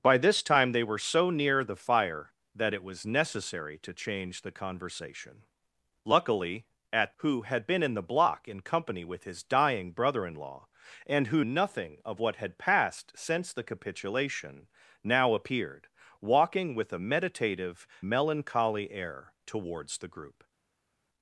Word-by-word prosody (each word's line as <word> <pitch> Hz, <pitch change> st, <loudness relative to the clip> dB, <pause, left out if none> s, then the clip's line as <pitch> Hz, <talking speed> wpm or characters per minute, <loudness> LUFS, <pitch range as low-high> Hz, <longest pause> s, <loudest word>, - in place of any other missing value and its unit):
By 130 Hz, 0 st, +9 dB
this 205 Hz, +11 st, +5 dB
time 135 Hz, -4 st, +6 dB
they 120 Hz, -1 st, +3 dB
were 110 Hz, -2 st, -2 dB
so 165 Hz, -, +3 dB
near 145 Hz, -5 st, +3 dB
the -, -, -7 dB
fire -, -, +1 dB, 0.2 s
that 110 Hz, -1 st, 0 dB
it 100 Hz, -3 st, -4 dB
was 95 Hz, 0 st, -11 dB
necessary 110 Hz, -, -1 dB
to -, -, -12 dB
change 95 Hz, -4 st, -6 dB
the -, -, -10 dB
conversation. 90 Hz, -2 st, -10 dB, 0.6 s
Luckily, 90 Hz, +6 st, +2 dB, 0.3 s
at -, -, +2 dB
who 140 Hz, -6 st, 0 dB
had 120 Hz, +3 st, -3 dB
been 180 Hz, -2 st, +3 dB
in 135 Hz, -6 st, +1 dB
the 100 Hz, -, -3 dB
block 85 Hz, -, +2 dB
in 95 Hz, -, -11 dB
company 165 Hz, -, -3 dB
with 90 Hz, +1 st, -10 dB
his 90 Hz, -4 st, -11 dB
dying 90 Hz, +2 st, +3 dB
brother 125 Hz, +2 st, +1 dB
in 85 Hz, -, -10 dB
law, 70 Hz, -2 st, -13 dB, 0.4 s
and 145 Hz, -1 st, +2 dB
who 155 Hz, -1 st, +3 dB
nothing 145 Hz, -, -1 dB
of -, -, -8 dB
what -, -, 0 dB
had -, -, -8 dB
passed -, -, +2 dB
since 170 Hz, +2 st, -3 dB
the 120 Hz, -, -7 dB
capitulation, 100 Hz, -, -5 dB, 0.4 s
now 125 Hz, -2 st, +5 dB
appeared, 125 Hz, -3 st, -3 dB, 0.3 s
walking 170 Hz, -5 st, +3 dB
with 110 Hz, -, -4 dB
a -, -, -5 dB
meditative 95 Hz, -, -2 dB, 0.2 s
melancholy 115 Hz, -5 st, 0 dB
air 90 Hz, -4 st, -10 dB
towards 85 Hz, -6 st, -7 dB
the -, -, -13 dB
group. -, -, -18 dB
115 Hz, 155 wpm, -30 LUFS, 95-145 Hz, 0.6 s, By